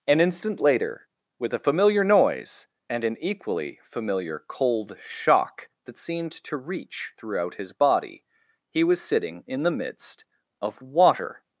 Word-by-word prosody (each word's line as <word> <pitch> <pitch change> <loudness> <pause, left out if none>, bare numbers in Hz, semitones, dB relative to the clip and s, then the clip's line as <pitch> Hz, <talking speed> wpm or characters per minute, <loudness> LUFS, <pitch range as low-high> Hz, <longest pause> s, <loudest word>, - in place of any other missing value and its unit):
An 145 +2 +6
instant 175 +4 +1
later, 140 -5 +2 0.3
with - - -4
a - - 0
familiar 200 +7 +4
noise 200 0 +3 0.2
and 120 -1 -3
an 115 0 -1
equally 200 +3 -4
familiar 95 -8 -4
cold 120 -6 -1
shock - - +1 0.2
that - - -13
seemed 170 -1 -4
to 150 - -7
reach 165 +8 -7
throughout - - -4
his - - -8
body, - - +2 0.5
he 325 - +3
was 355 +1 +4
sitting 430 +5 -1
in 130 +2 -4
the 170 - +3
midst 175 - -4 0.3
of 105 +2 -6
Water. 180 - +3
170 Hz, 145 wpm, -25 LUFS, 125-205 Hz, 0.5 s, An